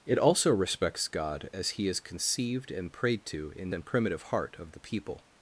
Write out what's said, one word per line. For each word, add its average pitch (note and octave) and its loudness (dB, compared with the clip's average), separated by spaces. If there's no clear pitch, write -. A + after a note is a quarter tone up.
It A#2 4
also - 6
respects F#2 2
God D2+ -4
as F#2+ -4
he G2+ 0
is F#2 0
conceived B2 -2
and F2+ -6
prayed A#2+ 0
to D2+ -6
in F#2 -6
and F2 -4
primitive G#2 0
heart - -4
of E2 -14
the - -16
people. - -6